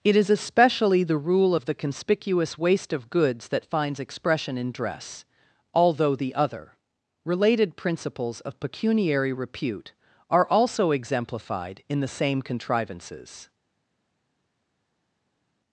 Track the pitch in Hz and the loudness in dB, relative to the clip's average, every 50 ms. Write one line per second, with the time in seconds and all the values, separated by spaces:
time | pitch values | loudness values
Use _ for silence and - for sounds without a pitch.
0 | _ 208 202 214 202 185 214 196 - - _ 233 240 254 240 - 226 202 190 180 | _ 4 4 4 4 4 2 0 0 0 _ 6 6 6 4 2 2 4 4 4
1 | 180 160 160 151 139 170 185 190 190 185 175 156 127 - 147 - - 143 135 - | 4 2 0 0 0 2 2 4 4 4 2 0 0 -4 -6 -4 -4 -6 -6 -6
2 | - - 214 - - 202 185 175 165 156 - - 165 175 190 190 - _ 165 139 | -2 -2 -2 -2 0 -2 0 0 0 -2 -4 -2 2 2 2 2 0 _ -6 -6
3 | 117 - - 175 156 135 120 117 - - - 127 - _ - 156 147 143 143 139 | -6 -2 0 2 2 2 0 -2 -6 -4 -4 -4 -4 _ -2 -2 -2 -2 -4 -8
4 | 131 - - - - 175 160 151 - - 131 123 123 123 120 - 120 101 78 71 | -10 -12 -12 -6 0 0 0 0 -2 -6 -6 -6 -6 -6 -6 -4 -6 -6 -6 -8
5 | - - - - - _ _ _ _ _ _ _ _ _ - 165 175 175 160 139 | -14 -18 -18 -18 -20 _ _ _ _ _ _ _ _ _ 2 4 4 4 4 2
6 | 160 147 139 123 143 131 - 135 147 127 107 92 76 - _ _ _ _ _ _ | 0 0 2 0 -2 -4 0 0 0 0 -2 -10 -14 -18 _ _ _ _ _ _
7 | _ _ _ _ _ 156 175 180 202 220 240 220 220 170 - - - 180 165 - | _ _ _ _ _ -4 0 2 4 4 4 4 2 -2 -2 -6 -4 -4 -4 -2
8 | - 143 - - 123 117 113 - - - - _ - - - - - 220 220 220 | -6 -8 -6 -4 -6 -6 -6 -8 -10 -12 -10 _ -10 -10 -6 -2 0 0 2 2
9 | 202 165 143 139 135 135 131 127 127 120 - - - 127 104 90 - - _ _ | 2 2 2 2 0 0 -2 -4 -6 -8 -6 -6 -4 -4 -4 -6 -10 -16 _ _
10 | _ _ _ _ _ _ - 175 180 - 180 208 240 233 - - 202 165 147 135 | _ _ _ _ _ _ 2 2 4 4 4 2 2 2 0 0 2 2 2 0
11 | 120 - 135 123 120 - 127 110 - - 110 92 87 90 98 - _ _ 147 143 | -2 -2 -2 -2 -2 -4 -8 -10 -6 -6 -6 -6 -6 -8 -12 -14 _ _ -2 -2
12 | 139 131 - - 151 139 139 135 131 - 123 117 - - 127 117 113 98 95 87 | -2 -4 -2 -2 -2 0 0 -2 -4 -4 -8 -8 -2 -2 -2 -2 -2 -4 -10 -14
13 | - - - 67 62 - - - - _ _ _ _ _ _ _ _ _ _ _ | -14 -14 -16 -16 -16 -18 -20 -20 -20 _ _ _ _ _ _ _ _ _ _ _
14 | _ _ _ _ _ _ _ _ _ _ _ _ _ _ _ _ _ _ _ _ | _ _ _ _ _ _ _ _ _ _ _ _ _ _ _ _ _ _ _ _
15 | _ _ _ _ _ _ _ _ _ _ _ _ _ _ | _ _ _ _ _ _ _ _ _ _ _ _ _ _